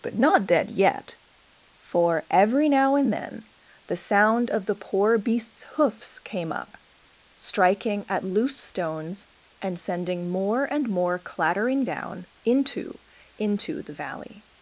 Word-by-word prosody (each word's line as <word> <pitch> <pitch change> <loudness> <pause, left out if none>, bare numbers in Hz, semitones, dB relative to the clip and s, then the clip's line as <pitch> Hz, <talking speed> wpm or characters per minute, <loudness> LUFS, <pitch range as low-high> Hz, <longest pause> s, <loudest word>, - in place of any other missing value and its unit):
But - - -8
not - - +4
dead - - +2
yet, - - 0 0.6
for 170 -2 0
every 260 +10 +4
now 270 0 +4
and 270 -6 +2
then - - -8 0.4
the - - -2
sound 220 +3 +4
of 210 -2 -2
the 210 - -1
poor 205 +3 +1
beast's 230 +1 -1
hoofs 245 -7 +1
came 175 -6 -6
up, - - -8 0.6
striking 200 +1 +1
at 190 -1 -2
loose 215 +9 +1
stones 165 +2 -2 0.3
and 190 -3 -4
sending 175 0 -1
more 205 +9 0
and 290 -4 -1
more 180 -2 -1
clattering 210 +11 -1
down 185 -7 -6 0.2
into 270 +4 -1 0.4
into 205 -1 -2
the - - -13
valley. 220 -4 -11
205 Hz, 135 wpm, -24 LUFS, 180-240 Hz, 0.6 s, not